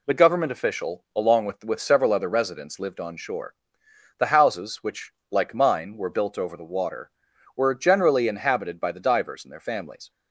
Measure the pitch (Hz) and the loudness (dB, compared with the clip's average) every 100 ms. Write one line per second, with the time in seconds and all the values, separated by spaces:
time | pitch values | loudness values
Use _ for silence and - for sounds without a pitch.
0 | - 135 165 175 156 123 110 - 78 90 | -4 6 6 6 -4 -2 -4 -2 -8 -8
1 | _ - 110 117 104 - 110 110 - 139 | _ 0 4 4 2 -8 -6 -6 2 4
2 | 127 101 90 113 92 76 76 - 95 90 | 4 0 0 -2 -2 -8 -14 -10 -10 -8
3 | 85 85 - 90 58 _ _ _ _ _ | -10 -10 -10 -10 -10 _ _ _ _ _
4 | _ _ 139 151 143 87 107 - 107 - | _ _ 2 6 6 4 -10 -8 -8 -8
5 | - _ _ 98 92 113 135 87 90 110 | -18 _ _ -2 -2 2 2 2 -4 -8
6 | 92 110 101 104 90 82 82 92 87 64 | -4 -2 -4 -4 -8 -8 -8 -4 -4 -6
7 | - _ _ _ _ - 131 131 170 196 | -16 _ _ _ _ -2 -2 2 2 4
8 | 175 135 117 101 135 123 87 87 90 87 | 4 4 0 -2 -2 -2 -4 -6 -6 -2
9 | 127 117 78 69 65 78 - 110 78 - | 0 0 -2 -10 -14 -12 -8 -8 -10 -16
10 | - _ _ | -20 _ _